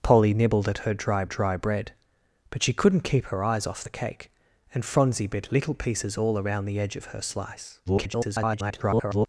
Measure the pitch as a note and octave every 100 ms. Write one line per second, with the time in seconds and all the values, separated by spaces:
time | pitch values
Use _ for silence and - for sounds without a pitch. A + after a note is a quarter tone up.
0 | - A#2 G#2+ G#2+ A#2 G#2+ G2 G2+ A2+ G2+
1 | - G2+ F#2 - G2 F#2 G#2+ G#2 G2+ -
2 | _ _ _ _ _ - - - G3+ F#3+
3 | - C3 - F#2+ G#2 A2 F#2 - - -
4 | A#2+ - - _ _ _ _ B2+ - D3
5 | C3+ A2+ G2+ G#2 - C3 D#3 C#3+ - A2
6 | G2+ G#2 A2 G#2 G2+ G2+ G2+ G2+ G#2 -
7 | - - - G2+ G2 - - - - G2
8 | G2+ A#2 G#2+ G#2+ A2 G#2+ G2+ - G#2 A2
9 | G#2 G2+